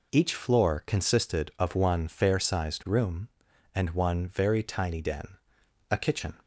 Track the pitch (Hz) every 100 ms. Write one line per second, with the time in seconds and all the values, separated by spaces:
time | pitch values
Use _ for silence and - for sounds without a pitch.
0 | _ 143 165 - - 120 90 76 - 101
1 | - 117 - 82 76 - 87 92 92 87
2 | 82 - 98 95 - 90 78 73 92 110
3 | 104 85 110 _ _ _ _ 95 90 85
4 | 90 87 90 - 98 110 110 - 90 82
5 | 78 73 - - _ _ _ _ _ 117
6 | - - 82 -